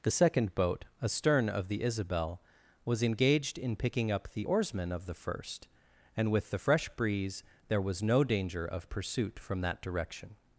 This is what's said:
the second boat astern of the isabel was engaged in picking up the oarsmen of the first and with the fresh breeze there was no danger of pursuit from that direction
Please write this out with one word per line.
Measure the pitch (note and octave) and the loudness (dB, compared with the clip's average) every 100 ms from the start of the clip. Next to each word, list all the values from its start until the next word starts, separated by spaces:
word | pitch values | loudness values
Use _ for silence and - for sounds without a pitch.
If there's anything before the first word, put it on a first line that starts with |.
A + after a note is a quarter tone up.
the | A2 | 0
second | - E3+ C#3 G#2+ | 4 4 4 0
boat | - F2+ F#2 - _ | 2 0 0 -8 _
astern | A#2 - D#3 D3 G#2+ | -4 0 2 4 2
of | G2+ F#2+ | -2 -4
the | G#2 | -2
isabel | A#2+ A2 F2+ F2 E2 F2 _ _ _ _ | -2 -2 -2 -2 -2 -6 _ _ _ _
was | - A#2 | -4 0
engaged | A#2 A2 C3 D3+ C#3 - | 0 4 4 4 0 -6
in | B2 | -4
picking | A2 B2 B2+ A2+ | -2 -2 0 0
up | G2+ - | 0 -2
the | - | -6
oarsmen | B2+ G3+ G3+ F#2+ F2 | 0 0 0 -4 -2
of | F2 F#2 | -4 -6
the | |
first | E2+ - - - - - _ _ _ _ | -8 -6 -6 -8 -14 -16 _ _ _ _
and | - A2 | -2 2
with | G#2+ - | 2 0
the | F#2+ | -2
fresh | - D3+ - | 2 2 0
breeze | - A2+ G2+ F#2+ - - - - | -2 0 0 -2 -8 -16 -20 -2
there | G#2 | 0
was | F#2+ F2+ | 0 0
no | G#2+ B2+ | 2 4
danger | C#3 G#2 F#2+ E2+ | 4 2 0 -4
of | E2 F2+ - | -4 -6 -6
pursuit | G#2 - - G2 - | -6 -4 -2 -4 -6
from | - F#2+ | -6 -2
that | F2+ - | -2 -4
direction | F#2+ F2 D#2+ - - G#2 _ | -4 -4 -4 -10 -16 -20 _